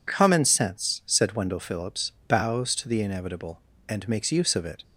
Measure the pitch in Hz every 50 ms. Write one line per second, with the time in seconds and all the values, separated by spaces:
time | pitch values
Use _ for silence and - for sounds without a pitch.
0 | _ - - - 196 196 180 165 139 - - - 120 92 95 - - - - -
1 | _ - - - 117 95 98 110 98 92 92 87 - - 98 85 87 98 - -
2 | - - _ _ _ _ 117 110 110 113 117 123 123 - - - - 120 117 110
3 | 104 101 98 92 90 92 90 82 - 82 82 - _ _ _ _ _ - 110 101
4 | 95 101 113 107 - - 156 170 175 - - 98 82 85 78 - - _ _